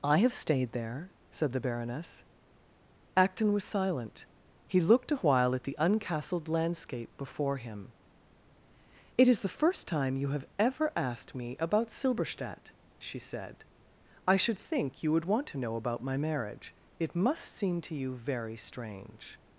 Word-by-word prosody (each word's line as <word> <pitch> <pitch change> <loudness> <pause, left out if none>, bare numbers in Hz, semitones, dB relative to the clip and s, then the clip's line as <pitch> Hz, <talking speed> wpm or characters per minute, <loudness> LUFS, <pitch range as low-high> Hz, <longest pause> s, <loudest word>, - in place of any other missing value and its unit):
"I 145 +1 +5
have 245 +3 +5
stayed 130 -6 0
there," 125 +10 -6 0.2
said 150 -4 -1
the 130 - -1
Baroness. 120 +5 -5 0.9
Acton 195 +3 +5
was 205 -1 +1
silent; 185 - -2 0.4
he 185 - +4
looked 235 - +5
a 295 - +3
while 130 - +4
at 130 - -2
the 140 - -5
uncastled 170 -2 0
landscape 165 -7 -2
before 140 +1 -2
him. 110 -6 -11 1.2
"It 255 +1 +9
is 245 -5 +6
the 195 - -4
first 335 +5 +2
time 135 -6 0
you 140 +1 -1
have 140 -1 -3
ever 260 +9 +2
asked 120 -1 -3
me 125 -1 -6
about 210 +8 +2
Silberstadt," 255 -1 -2 0.3
she - - -7
said. - - -9 0.6
"I 190 +1 +7
should 215 +2 +4
think 140 -6 -3
you 155 - +2
would 165 +1 +3
want 215 +9 +2
to 140 - -6
know 115 -3 -3
about 120 +1 -3
my 135 0 -2
marriage; 145 -8 -3 0.2
it 165 0 -2
must 235 - +2
seem 180 -5 -1
to 160 - -7
you 130 -2 -3
very 115 -2 -4
strange." 110 -3 -9
150 Hz, 160 wpm, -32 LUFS, 125-190 Hz, 1.2 s, It